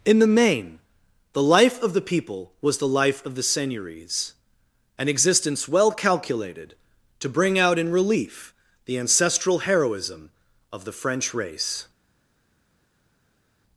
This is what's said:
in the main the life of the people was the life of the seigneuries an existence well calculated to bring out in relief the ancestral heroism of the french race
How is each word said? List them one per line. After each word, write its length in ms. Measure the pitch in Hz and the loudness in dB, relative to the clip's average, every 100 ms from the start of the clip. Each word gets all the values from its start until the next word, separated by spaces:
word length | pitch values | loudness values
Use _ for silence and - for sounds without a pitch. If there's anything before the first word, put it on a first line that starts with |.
in 140 | - 220 | 4 4
the 100 | 220 | 6
main 520 | 220 233 131 87 80 _ _ _ _ _ | 6 4 0 -6 -20 _ _ _ _ _
the 100 | 139 | -2
life 380 | 143 175 247 247 | 4 6 6 2
of 120 | 220 | -2
the 80 | 180 | -2
people 520 | - 170 131 98 90 _ | 0 -2 -2 -12 -12 _
was 200 | 147 139 | -2 0
the 80 | 139 | 0
life 360 | 135 139 139 | 2 2 0
of 120 | 143 | -8
the 80 | 127 | -6
seigneuries 880 | 123 151 139 117 90 82 85 - - _ _ _ _ _ _ - | -4 -2 -4 -6 -10 -16 -8 -8 -8 _ _ _ _ _ _ -6
an 100 | 139 | -4
existence 600 | 139 180 180 156 139 - | 0 2 2 -2 -6 -2
well 240 | 175 214 | 2 2
calculated 840 | 214 196 180 - 117 98 80 80 - _ _ _ _ | 2 0 0 -2 -6 -6 -12 -18 -20 _ _ _ _
to 100 | 139 | -6
bring 300 | 127 190 190 | 0 2 4
out 180 | 180 170 | 4 2
in 120 | 165 | 0
relief 600 | 180 196 214 104 - - _ _ _ | 0 2 0 -2 -12 -20 _ _ _
the 120 | - 127 | -8 -6
ancestral 600 | 120 - 175 - 185 175 | 0 2 2 0 0 -2
heroism 720 | 185 190 131 101 90 82 76 _ _ _ _ | 0 0 0 -2 -8 -12 -20 _ _ _ _
of 120 | 101 | -14
the 120 | 98 - | -12 -8
french 380 | 139 131 - | -6 -4 -4
race 500 | 120 92 76 - - - _ _ _ _ _ _ _ _ _ _ _ _ _ _ _ _ _ _ | -6 -8 -8 -8 -8 -14 _ _ _ _ _ _ _ _ _ _ _ _ _ _ _ _ _ _